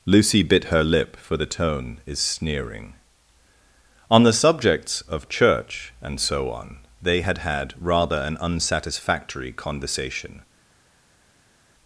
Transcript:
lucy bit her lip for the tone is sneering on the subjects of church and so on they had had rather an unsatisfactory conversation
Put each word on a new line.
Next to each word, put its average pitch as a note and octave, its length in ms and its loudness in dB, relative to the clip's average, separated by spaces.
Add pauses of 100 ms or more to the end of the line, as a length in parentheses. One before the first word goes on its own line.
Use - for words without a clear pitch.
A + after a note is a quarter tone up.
lucy G#2 360 6
bit F2+ 240 4
her D#2+ 180 2
lip D#2+ 320 0
for - 220 -6
the D2+ 100 -2
tone C#2+ 600 -4
is D2 140 -8
sneering A#1+ 720 -6 (1160)
on A2+ 140 8
the A2+ 100 6
subjects A#2 760 2
of D#2 180 -6
church - 720 0
and C#2 180 -10
so C2+ 300 -2
on A#1+ 280 -12 (240)
they F2+ 200 2
had E2 200 -4
had D2 400 -4
rather E2+ 360 0
an D2+ 240 -4
unsatisfactory E2 1120 -4
conversation - 920 -8 (1400)